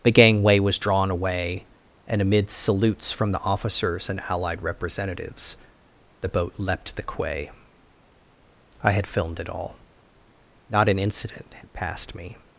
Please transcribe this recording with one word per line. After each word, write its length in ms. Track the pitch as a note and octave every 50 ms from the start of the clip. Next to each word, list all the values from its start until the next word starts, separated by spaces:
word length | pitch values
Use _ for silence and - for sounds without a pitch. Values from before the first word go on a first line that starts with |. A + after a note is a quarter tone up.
| -
The 80 | A#2+
gangway 480 | A#2 A#2+ A#2 A2+ A2 G#2 G2+ G#2 G#2 G2+
was 200 | G2 G2 F#2+
drawn 320 | - - G#2 F#2+ G2 F#2+ F#2+
away 580 | F#2 F2 F#2 F#2 F2+ F2+ F2 F2 F2+ F#2 - _ _ _ _ _ _ _ _
and, 140 | - A#2 G#2
amid 280 | F#2+ G2 G#2 G#2 G2+ -
salutes 640 | - - - - G2+ G2 A2+ A2+ G2+ - - -
from 200 | - - A2 G#2
the 100 | F#2+ -
officers 680 | - G2 G2 - - A2 - - - F#2 E2+ F#2 - -
and 100 | F#2+ F#2+ - -
allied 320 | F#2 F2+ F2+ E2+ E2+ E2+
representatives, 960 | D#2+ E2+ E2 - F2+ E2+ - - G2+ G2 F2 - E2+ E2+ - - - - - - - - _ _ _ _ _ _ _ _ _ _
the 60 | -
boat 260 | A2 - F#2 F2 - -
leapt 380 | - G2+ F#2 F#2 - - - -
the 60 | -
quay. 500 | - - - - F2+ D#2 D2 C#2+ D2 - - - - _ _ _ _ _ _ _ _ _ _ _ _ _ _ _ _ _ _ _ _ _ - -
I 100 | - G#2+
had 140 | G2 G2+ F#2+
filmed 340 | - - G#2 E2+ E2 E2 D#2+
it 100 | E2+ E2
all. 280 | F2 E2+ E2+ - - - - _ _ _ _ _ _ _ _ _ _ _ _ _ _ _ _ _
Not 180 | G#2+ G#2 G#2+
an 100 | G#2 G2
incident 560 | F#2+ G2 G#2 - - - - - - - - - -
had 140 | - - _
passed 420 | - - E2 E2 - - - -
me. 220 | F#2 F2 F2+ - - - _ _